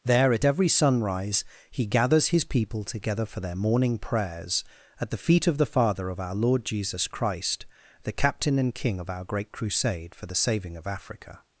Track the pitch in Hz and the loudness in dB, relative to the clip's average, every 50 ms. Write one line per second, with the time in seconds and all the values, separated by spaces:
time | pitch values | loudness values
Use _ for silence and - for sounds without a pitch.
0 | _ 127 120 123 135 131 120 107 - 143 139 170 190 170 - - 156 139 127 120 | _ 4 4 4 6 4 4 4 4 2 4 4 2 2 4 4 4 4 4 4
1 | 110 101 92 92 95 104 101 - - - - - - _ - - 117 104 - 120 | 2 0 -2 -2 -2 -2 -2 -4 -4 -6 -18 -20 -20 _ -4 -4 -2 2 2 2
2 | 120 127 156 156 - - - 165 160 - - 123 113 - - 110 101 - - 107 | 4 6 4 4 4 4 2 0 0 2 0 0 0 0 -4 -6 -6 -6 -8 -6
3 | - 110 107 101 113 - - 98 90 90 87 92 101 110 113 123 127 123 117 107 | -4 -2 -2 -2 -4 -4 -4 -6 -6 -4 -4 0 2 2 4 4 2 2 0 -2
4 | - - 123 113 101 90 85 85 87 90 - - - - - - - _ _ - | -4 -2 -2 -2 -2 -2 -6 -10 -8 -4 -4 -4 -4 -6 -20 -20 -20 _ _ -8
5 | - - - - - - 170 175 - 175 147 143 151 - - 135 120 110 98 - | -6 -6 -6 -4 4 4 4 6 6 2 2 2 0 2 2 2 2 2 0 -2
6 | 92 92 92 92 92 90 95 101 110 123 131 127 - - 110 104 98 - 92 87 | -4 -6 -4 -6 -6 -4 -2 0 2 2 2 0 0 -4 -4 -4 -4 -4 -4 -4
7 | - - - - 123 104 92 90 - - - - - - _ _ _ - - _ | -6 -6 -4 -4 -2 -2 -2 -2 -4 -6 -6 -6 -8 -20 _ _ _ -20 -20 _
8 | - 107 - - - 143 - - - 151 139 135 131 123 - - - 123 98 92 | -8 -8 0 2 2 2 2 0 0 0 2 2 2 0 -2 -2 -2 -2 -2 -2
9 | 87 92 90 90 92 - 104 101 107 _ - - 117 104 - - - 120 95 82 | -6 -6 -6 -8 -6 -4 -4 -6 -6 _ -8 -6 -4 -2 -2 0 -2 -2 -2 -4
10 | 82 85 - - - 92 92 - - 123 113 107 92 87 85 82 - 98 98 95 | -8 -14 -14 -14 -12 -6 -4 -2 0 0 0 -2 -2 -6 -10 -8 -6 -6 -6 -6
11 | - - 87 - - - 92 - _ _ _ _ | -8 -14 -16 -14 -14 -18 -18 -18 _ _ _ _